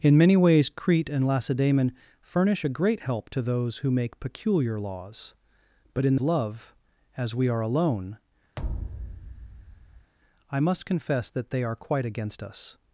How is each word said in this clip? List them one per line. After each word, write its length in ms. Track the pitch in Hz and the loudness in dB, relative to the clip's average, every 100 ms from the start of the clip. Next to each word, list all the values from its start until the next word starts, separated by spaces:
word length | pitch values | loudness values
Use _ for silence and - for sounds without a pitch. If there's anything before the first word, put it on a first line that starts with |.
In 160 | 151 147 | 8 8
many 180 | 170 | 8
ways 340 | 190 175 156 143 | 8 6 6 2
Crete 420 | - - 165 151 | -2 2 2 2
and 160 | 143 131 | 0 0
Lacedaemon 640 | 135 117 127 139 139 127 - _ _ | 0 -2 0 2 4 2 -2 _ _
furnish 440 | _ 175 190 208 | _ 0 0 0
a 40 | 147 | -4
great 320 | 127 196 233 | -2 -2 -2
help 280 | - 113 - | -4 -6 -4
to 120 | 135 | -4
those 360 | 120 123 120 - | -2 -2 -2 -4
who 140 | 139 | 0
make 280 | 127 120 - | 0 -2 -6
peculiar 600 | 127 - 220 190 120 107 | -12 -6 -2 0 0 -4
laws; 560 | 101 92 92 - - _ _ _ _ _ _ | -6 -8 -12 -16 -18 _ _ _ _ _ _
but 120 | - | -2
in 100 | 135 135 | 2 2
love, 560 | 139 165 107 110 - _ _ _ _ - | 2 0 -2 -8 -18 _ _ _ _ -6
as 180 | 120 | -6
we 120 | 113 127 | -2 0
are 140 | 117 | 0
alone, 580 | 110 135 170 107 92 107 _ _ _ - - - - - - - - - - - - - - - _ _ _ _ _ | 0 0 0 0 -6 -12 _ _ _ -8 -6 -6 -8 -10 -12 -14 -16 -18 -18 -20 -20 -20 -20 -20 _ _ _ _ _
I 100 | 139 | -2
must 280 | 160 185 - | 0 -2 -2
confess 420 | 175 - 135 - | -4 0 -4 -2
that 220 | 131 117 | -8 -4
they 100 | 131 | -4
are 140 | 120 113 | -2 -6
quite 280 | - 143 | -4 -4
against 380 | 120 107 104 - | -2 -6 -8 -8
us. 360 | 98 - - - _ | -12 -12 -16 -18 _